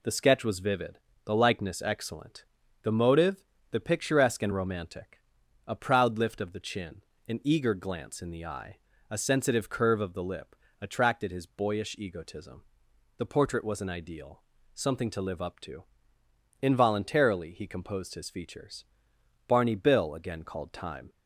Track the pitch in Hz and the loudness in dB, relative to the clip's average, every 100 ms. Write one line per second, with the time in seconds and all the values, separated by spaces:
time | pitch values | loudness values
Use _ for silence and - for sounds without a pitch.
0 | - - 135 131 113 95 101 95 85 - | -4 2 4 4 2 -2 -2 -2 -6 -12
1 | _ _ - 107 120 113 98 90 104 104 | _ _ -2 4 4 4 -2 -4 -4 -4
2 | - 78 120 - _ _ _ _ 110 110 | -8 -12 -16 -20 _ _ _ _ -2 4
3 | 120 143 180 190 _ _ _ 113 - 170 | 6 6 4 0 _ _ _ -6 -2 -2
4 | - 151 127 - 104 98 95 90 85 - | 2 4 4 4 -2 -2 -4 -6 -8 -14
5 | - _ _ _ _ _ - 110 - 127 | -18 _ _ _ _ _ -10 -8 2 4
6 | 123 110 113 - 95 92 - 101 85 98 | 6 2 -2 -2 -10 -8 -10 -8 -10 -14
7 | _ _ - 113 143 156 123 98 95 87 | _ _ -8 -4 0 2 2 0 -4 -8
8 | 69 - 87 82 82 67 - - _ _ | -10 -10 -10 -8 -10 -10 -12 -20 _ _
9 | _ 107 - 135 - 117 - - 113 110 | _ -4 0 0 2 0 -2 2 2 4
10 | 98 90 90 87 - _ _ _ 101 - | 0 -4 -6 -6 -10 _ _ _ -10 2
11 | 120 117 98 90 85 - 101 107 101 - | 2 2 -6 -8 -12 -4 -2 -2 -6 -8
12 | 98 87 80 76 - 64 _ _ _ _ | -10 -10 -14 -14 -16 -20 _ _ _ _
13 | _ _ 117 151 139 123 107 104 95 87 | _ _ -2 2 2 0 -2 -4 -4 -6
14 | 82 80 69 - _ _ _ - 139 127 | -10 -14 -14 -20 _ _ _ -4 -2 0
15 | 117 101 95 87 87 _ - - - _ | -2 -2 -4 -4 -6 _ -16 -16 -18 _
16 | _ _ _ _ _ _ 135 127 117 104 | _ _ _ _ _ _ 0 4 4 4
17 | 92 151 131 92 82 85 101 90 - 98 | 0 2 4 2 -6 -10 -10 -8 -6 -8
18 | 90 - - 92 82 - - - _ _ | -8 -12 -10 -10 -12 -14 -16 -18 _ _
19 | _ _ _ _ - 123 120 104 147 127 | _ _ _ _ 2 4 4 2 4 4
20 | 80 76 90 82 - 82 73 - 87 71 | 2 -6 -8 -10 -10 -10 -10 -10 -8 -8
21 | 67 _ | -14 _